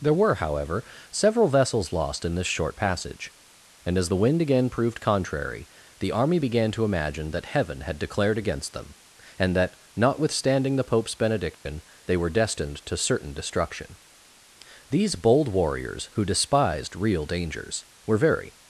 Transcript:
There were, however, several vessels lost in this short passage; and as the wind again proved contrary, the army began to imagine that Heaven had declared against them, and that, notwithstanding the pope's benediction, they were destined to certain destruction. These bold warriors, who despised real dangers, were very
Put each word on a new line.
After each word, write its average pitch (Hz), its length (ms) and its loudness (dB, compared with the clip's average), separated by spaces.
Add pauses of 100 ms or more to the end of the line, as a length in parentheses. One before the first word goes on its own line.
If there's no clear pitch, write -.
There 147 120 2
were, 185 220 4
however, 78 480 -2 (280)
several 220 360 4
vessels 127 460 2
lost 76 320 -2
in 85 100 0
this 90 120 -2
short - 280 -2
passage; - 600 -4 (500)
and 90 140 2
as 87 100 0
the 95 80 2
wind 127 240 4
again 131 300 2
proved 117 320 -2
contrary, 73 640 -2 (320)
the 95 120 -2
army 147 260 2
began 117 360 2
to 113 120 0
imagine 78 480 -2
that 85 140 -6
Heaven 127 340 -4
had 78 180 -6
declared 107 400 0
against 90 360 -4
them, 73 200 -12 (460)
and 92 160 4
that, 92 180 2 (220)
notwithstanding 135 800 2
the 131 80 0
pope's 113 320 0
benediction, 87 640 -4 (260)
they 90 100 2
were 87 120 0
destined 78 560 -2
to - 120 -6
certain 76 340 -2
destruction. - 640 -6 (920)
These 190 260 0
bold 127 320 4
warriors, 71 640 -2
who 107 140 0
despised 92 680 0
real 90 300 0
dangers, 82 640 -6 (200)
were 107 120 2
very 131 380 0 (140)